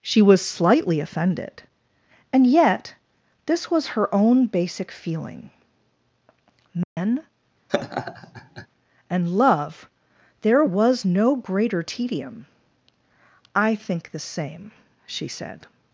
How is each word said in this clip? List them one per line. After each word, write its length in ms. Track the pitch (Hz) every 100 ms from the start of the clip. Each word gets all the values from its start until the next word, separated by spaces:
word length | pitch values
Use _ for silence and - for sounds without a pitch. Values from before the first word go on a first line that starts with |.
She 200 | - 220
was 200 | 202 190
slightly 580 | - - 170 285 - 160
offended. 640 | 151 170 175 165 - - _ _ _ _ _ _ _
And 140 | 262 254
yet, 480 | 302 285 - - - _ _ _ _
this 240 | - 330 -
was 180 | 330 -
her 260 | - 202
own 340 | 202 214 254 240
basic 440 | 180 175 - 185
feeling. 600 | - - 160 139 - - _ _ _ _ _ _ _ _ _ _ _ _
Men, 480 | 170 175 - 196 254 - _ _ _ _ - - - - - - - - - - _ _ _ _
and 200 | 180 170
love, 600 | 185 262 160 151 - - _ _ _ _ _
there 220 | 208 254
was 420 | 302 180 226 254
no 320 | 190 180 226 277
greater 460 | 214 190 226 185
tedium. 680 | 165 - 240 143 131 123 - _ _ _ _ _ _ _ _ _ _
"I 200 | 202 214
think 360 | 214 - 170 -
the 80 | 156
same," 540 | - - 143 165 208 _ _ _ -
she 220 | - -
said. 380 | - - - - _ _